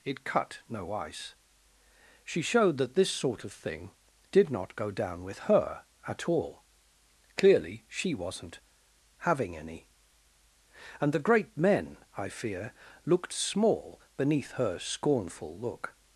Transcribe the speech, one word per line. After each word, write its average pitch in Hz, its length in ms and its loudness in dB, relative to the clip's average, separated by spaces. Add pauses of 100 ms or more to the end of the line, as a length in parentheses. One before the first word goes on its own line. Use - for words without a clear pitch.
It 139 200 -6
cut - 440 -2
no 98 240 -8
ice. 87 440 -8 (880)
She - 160 -4
showed 196 360 4
that 127 180 -2
this 185 160 4
sort 127 320 -2
of 101 100 -12
thing" 82 380 -10 (400)
did 190 180 8
not 95 280 -6
go 107 140 -2
down 92 340 -4
with 95 140 -10 (120)
her" 78 340 4 (220)
at - 220 -6
all. 123 340 -2 (720)
Clearly 110 520 4
she - 260 -4
wasn't" 87 460 -8 (600)
having 123 380 0
any." 80 320 -14 (1120)
And 147 120 2
the 139 140 -2
great 226 300 2
men, 139 400 2 (180)
I 98 140 -4
fear, 104 460 -8 (320)
looked 175 260 0
small 160 680 -2 (180)
beneath 143 340 0
her 98 260 -2
scornful 90 840 -2
look. 110 360 -8 (200)